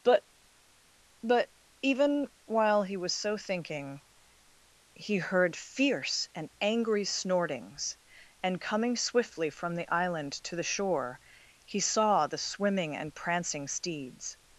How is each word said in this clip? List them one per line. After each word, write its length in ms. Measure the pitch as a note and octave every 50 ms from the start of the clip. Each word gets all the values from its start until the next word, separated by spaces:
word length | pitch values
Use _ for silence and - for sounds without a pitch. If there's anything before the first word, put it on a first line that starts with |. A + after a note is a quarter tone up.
| _
But 220 | B3 B3 - _ _ _ _ _ _ _ _ _ _ _ _ _ _ _ _ - _ - -
but 300 | - A3+ B3 A#3+ - - _ _ _ _ _ _ -
even 480 | C4+ C4+ B3 C#4+ C#4+ C#4+ C#4+ C#4 - _ _ _
while 360 | - A3 A3 A3 G#3+ G#3 G#3
he 160 | G3 F#3 G3+
was 160 | F#3 F3 F3 -
so 240 | - - G#3 G#3+
thinking 640 | G#3 - - F#3+ F3 D#3 - D#3 D3 C#3+ C#3 C#3 C#3 - _ _ - - _ _ _ _ - - _ _ _ _ _ _ _ _
he 240 | - - - G#3
heard 400 | F#3 D#3 - F#3+ F3+ F3+ F3 E3
fierce 720 | - - - - - C4+ C#4+ A3+ C#3 - - - - - - -
and 160 | F3+ D#3 C#3+ - -
angry 420 | G3+ G#3 A3+ A#3 A3+ A3+ G#3+ G#3 G3
snortings, 960 | F3 - - - F#3+ F#3 F3+ F3 D#3 C#3+ A#2+ F2+ G2+ C#3 - - - - - _ - - - - - _ _
and, 200 | - F#3 F#3 F3
coming 340 | - - G#3+ G#3+ A3+ B3 B3
swiftly 540 | A#3 - - - A#3+ A3+ - - D#3 E3 D3+
from 260 | - - - E3+ E3+
the 140 | E3+ E3+ -
island 420 | D#3+ E3+ F3+ F3+ F3 D#3+ C#3+ C#3+
to 240 | C#3 - - - F3
the 80 | E3+ D#3+
shore, 560 | - - - G3+ F#3+ F3 C#3 B2+ B2 B2 - - - - - - - - _ _
he 160 | - - G3+
saw 460 | F#3 - - A3 G#3+ G#3+ G3+ E3+ D3+
the 100 | C#3 -
swimming 580 | C#3 - - - - G3+ G3+ G3 F#3+ E3+ D3+ C#3+
and 180 | - D#3 D#3 -
prancing 540 | - - F3+ E3+ F3 E3+ - - D3 C#3
steeds. 720 | C#3 - - - F3+ E3 D3 C3+ B2 A2+ - - - - _ _ - -